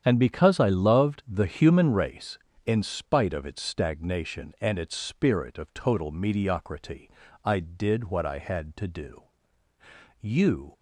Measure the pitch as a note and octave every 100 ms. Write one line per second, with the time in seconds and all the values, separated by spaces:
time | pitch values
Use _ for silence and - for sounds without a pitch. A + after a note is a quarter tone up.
0 | C3 A#2+ B2 - F#3 F#3 A2 F2+ G2+ A#2+
1 | D3 C#3+ - F#2 G2 - D#3 F3 E3 G2+
2 | C2+ - - - _ _ - A2 G2 -
3 | - D3 G2 D2+ C#2+ - - - E2+ D#2
4 | E2+ F2+ D#2+ - B1+ _ G#2+ F#2+ E2 -
5 | - - C#3+ G2 A#1+ - D#2 - B2+ G#2+
6 | D#2 D#2 G2+ G#2 F#2+ F2 - D2 - -
7 | - _ - - - G2+ E2 F2 G#2 A2+
8 | G2+ F2+ D#2 C#2+ - F2+ D#2 - G2 E2
9 | C#2 - _ _ _ _ _ _ - -
10 | - _ G#2+ A#2 F#3+ D2+ C#2+ _